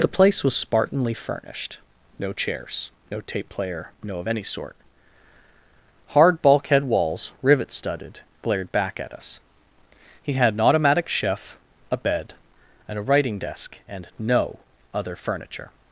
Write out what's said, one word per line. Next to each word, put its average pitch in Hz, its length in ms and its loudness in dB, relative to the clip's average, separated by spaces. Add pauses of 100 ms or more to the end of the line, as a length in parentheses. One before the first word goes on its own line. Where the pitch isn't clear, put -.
The 143 60 2
place 196 360 4
was 135 120 2
spartanly 117 600 0
furnished. - 640 -10 (400)
No 98 140 -4
chairs, - 580 -6 (220)
no 107 100 -6
tape - 280 -8
player, 90 420 -6 (120)
no 101 140 -6
of 90 120 -6
any 113 160 -4
sort. - 340 -8 (1300)
Hard 165 300 6
bulkhead 143 440 4
walls, 92 480 0 (100)
rivet 131 300 4
studded, 76 480 -8 (200)
glared 98 300 -2
back 95 320 -2
at - 80 -10
us. - 300 -12 (800)
He 139 120 -4
had 123 200 2
an 107 60 -4
automatic 147 480 4
chef, - 500 -4 (320)
a 123 80 0
bed, 87 360 -2 (540)
and 107 80 -6
a 104 100 -6
writing 131 340 2
desk, - 400 -8 (100)
and 95 160 -10 (140)
no 110 400 0 (340)
other 98 220 -6
furniture. - 560 -8 (200)